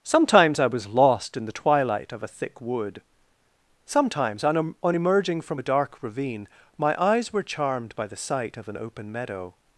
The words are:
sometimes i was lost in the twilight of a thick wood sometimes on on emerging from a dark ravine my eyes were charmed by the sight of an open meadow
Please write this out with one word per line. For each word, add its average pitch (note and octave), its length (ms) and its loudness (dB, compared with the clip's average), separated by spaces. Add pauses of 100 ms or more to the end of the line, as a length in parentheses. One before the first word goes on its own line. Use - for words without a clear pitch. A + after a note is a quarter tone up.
sometimes F3 560 6
i C3+ 80 4
was A2+ 200 -4
lost B2 500 4
in A2+ 80 -6
the A2 60 -8
twilight C3 640 0
of A2 100 -12
a G#2+ 100 -14
thick - 280 -10
wood A2+ 400 -8 (840)
sometimes D3 600 0
on D#3+ 360 0
on F3 140 0
emerging F3 480 0
from D#3 180 -8
a C3 120 -8
dark C#3 340 -2
ravine A#2 460 -8 (280)
my D3+ 240 -2
eyes A3 320 0
were G3 120 -4
charmed C3 500 -6
by G#2+ 140 -6
the G#2 80 -14
sight C3 400 -6
of G#2+ 120 -12
an G#2 80 -10
open A2 360 -12
meadow G#2 420 -10 (240)